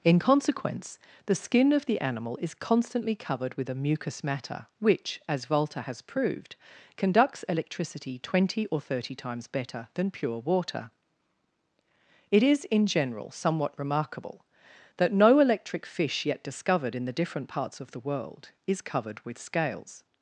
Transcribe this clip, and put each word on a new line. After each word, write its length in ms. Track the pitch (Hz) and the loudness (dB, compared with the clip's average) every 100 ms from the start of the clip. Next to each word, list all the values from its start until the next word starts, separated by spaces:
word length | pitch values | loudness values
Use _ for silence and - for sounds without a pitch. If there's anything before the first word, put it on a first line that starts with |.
In 140 | 170 170 | 8 6
consequence, 800 | 226 285 285 - 131 127 - - - - - | 8 4 4 -2 -4 -6 -12 -20 -20 -14 -2
the 80 | |
skin 360 | 190 - 240 277 | -2 2 4 6
of 140 | 294 | 4
the 160 | - 220 | 0 -2
animal 340 | 131 117 117 123 | -2 -4 -6 -6
is 140 | 165 | -6
constantly 580 | - - 233 233 240 220 | -8 2 2 2 -4 -4
covered 400 | 214 - 131 127 | -4 -4 -2 -2
with 160 | - 127 | -4 -4
a 60 | |
mucous 480 | 131 143 151 - - | -2 0 0 -4 -6
matter, 420 | 147 139 - - - _ | -4 -4 -6 -10 -10 _
which, 420 | 214 185 - - - | 2 2 -2 -10 -4
as 180 | 143 | -4
Volta 360 | 120 151 151 139 | 0 0 0 -4
has 220 | 127 123 | -8 -10
proved, 540 | - 269 233 - - - - - - - | -8 -2 -2 -4 -10 -20 -20 -20 -20 -2
conducts 460 | 190 185 277 - | 2 4 4 0
electricity 720 | - 160 - - 165 147 135 127 | -2 -2 -4 -6 -6 -6 -10 -10
twenty 500 | - 185 185 - 220 | 0 2 2 0 -2
or 120 | 156 | -4
thirty 380 | - 127 - 135 | -2 -6 -4 -10
times 320 | 127 120 120 | -8 -8 -6
better 400 | 135 123 123 117 - | -6 -6 -10 -8 -4
than 160 | 190 | -4
pure 260 | - 131 117 | -2 -4 -4
water. 540 | 127 185 170 113 113 _ _ _ _ _ _ _ _ _ _ _ _ _ _ | 0 0 0 -8 -10 _ _ _ _ _ _ _ _ _ _ _ _ _ _
It 140 | 208 | 4
is 200 | 262 285 - | 6 4 2
in 200 | 214 208 | 2 2
general 460 | 170 131 110 - | 2 0 -4 -12
somewhat 420 | - 165 156 147 - | -4 -2 0 -2 -4
remarkable, 720 | 143 147 151 - 104 - _ _ - - _ - | -2 -2 -2 -8 -12 -16 _ _ -20 -20 _ 0
that 160 | 180 | 2
no 260 | 196 214 285 | 6 8 8
electric 480 | 269 214 - 170 - | 6 2 -2 -8 -8
fish 380 | - 151 - 147 | -2 -2 -2 -4
yet 180 | 143 | -4
discovered 500 | - - - 180 127 | -8 -6 0 0 0
in 120 | 123 127 | -4 -4
the 80 | |
different 340 | 123 170 151 123 | -2 -4 -4 -6
parts 320 | 151 127 - | -6 -6 -8
of 100 | 131 | -14
the 100 | 127 | -10
world, 520 | 131 139 73 - - _ - | -6 -6 -6 -14 -20 _ -4
is 140 | 190 | -4
covered 440 | - 139 107 107 120 | -2 -4 -4 -10 -12
with 120 | 120 | -12
scales. 640 | - 170 151 90 - - _ _ | -4 -2 -2 -4 -12 -20 _ _